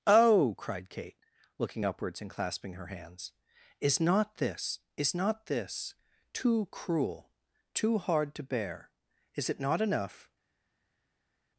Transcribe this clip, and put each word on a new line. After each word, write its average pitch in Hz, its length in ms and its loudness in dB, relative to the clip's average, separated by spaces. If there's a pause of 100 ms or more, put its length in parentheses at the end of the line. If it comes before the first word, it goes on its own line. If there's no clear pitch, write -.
'Oh!' 202 500 8
cried 95 320 -8
Kate, 90 280 -10 (400)
looking 113 280 -2
upwards 95 380 -2
and 98 80 -10
clasping 92 440 -6
her 87 120 -10
hands; 87 480 -12 (460)
'is 143 200 0
not 185 360 2
this, - 440 -4 (160)
is - 180 -2
not 196 320 -2
this, - 480 -6 (380)
too 226 380 0
cruel, 113 640 -4 (420)
too 220 240 0
hard 151 380 0
to 147 80 -8
bear! 95 480 -4 (420)
Is - 160 -4
it - 100 -4
not 147 220 0
enough 131 480 -2 (1300)